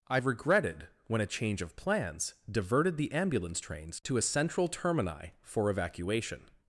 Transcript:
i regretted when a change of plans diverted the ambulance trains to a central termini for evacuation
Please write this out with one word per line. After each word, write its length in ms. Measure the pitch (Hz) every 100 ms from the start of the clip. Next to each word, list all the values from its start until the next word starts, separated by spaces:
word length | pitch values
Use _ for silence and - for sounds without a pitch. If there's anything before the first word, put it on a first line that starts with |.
| _
i 100 |
regretted 720 | 131 131 117 143 202 127 76 - _ -
when 140 | 110
a 60 | 101
change 360 | - 110 101
of 140 | 85 -
plans 600 | - 208 95 78 - - -
diverted 460 | 110 92 127 180 151
the 160 | 151
ambulance 480 | 147 190 123 85 82
trains 400 | - 78 80 -
to 160 | - 113
a 60 |
central 460 | - 143 165 - 175
termini 640 | - 180 165 92 76 80 -
for 280 | - - 104
evacuation 800 | 98 87 - 90 113 - 71 - -